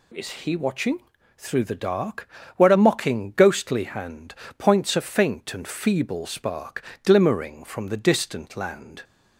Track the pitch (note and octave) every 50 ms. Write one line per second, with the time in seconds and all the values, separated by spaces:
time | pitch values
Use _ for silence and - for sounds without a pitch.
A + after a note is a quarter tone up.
0 | _ _ - E3 - - - - - - E3 E3+ C#3+ C3+ - - - A#3 D4+ F4+
1 | _ _ _ _ _ _ _ _ - - - C3 A2 - G#2+ F2 - F#2+ F2+ G2
2 | C#3 G#3+ - - - _ - - - - - - F3+ F#3 G3 F#3+ G#3 A3 - -
3 | - C#3+ B2 A2 G2 G2 G2+ - F#3 G3+ F3+ - - - C3 A2 F#2+ - - A2+
4 | F2+ E2+ D#2+ D#2 D#2+ E2 - - - - - _ - G#3 G3+ G3 D#3+ - - F3+
5 | - - - - G3+ D3+ G#2 - _ - - F#2+ E2+ - - - - - G3+ E3
6 | C#3 - F#2+ E2+ E2 - - - - G#2 F2 D2+ C#2+ - _ - - - - _
7 | _ - G3 G#3 F#3 D#3+ A2+ E2 D#2 D2+ - - - - - A#2 G#2 F#2+ A2 A2
8 | - F3+ D#3 - - - - E2+ D#2 - - - G2 F2 D#2 D2 - D#2 D#2+ -
9 | - _ _ _ _ _ _